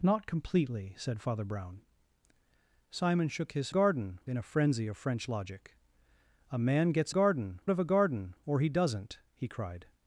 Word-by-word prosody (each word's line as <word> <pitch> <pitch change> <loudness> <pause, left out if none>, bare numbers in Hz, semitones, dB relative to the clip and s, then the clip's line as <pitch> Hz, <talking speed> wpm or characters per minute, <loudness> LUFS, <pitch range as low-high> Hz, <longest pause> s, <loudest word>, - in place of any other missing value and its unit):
"Not 205 +3 +4
completely," 135 - -1
said 120 -5 -5
Father 110 -1 -3
Brown. 100 -2 -8 1.1
Simon 175 -2 +2
shook 160 +3 -4
his 140 -5 -2
garden 130 - +2
in 125 -1 -3
a - - -4
frenzy 140 -3 +2
of 105 - -7
French 125 -2 -3
logic. 100 -4 -7 0.7
"A 125 - -4
man 145 +8 +4
gets 160 0 +1
garden 130 - +2
of 195 - +3
a 185 - +3
garden, 140 - +2
or 145 -2 +1
he 160 +2 +3
doesn't," 130 - -1 0.2
he 125 - -5
cried. 90 -8 -9
130 Hz, 160 wpm, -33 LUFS, 105-165 Hz, 1.1 s, Not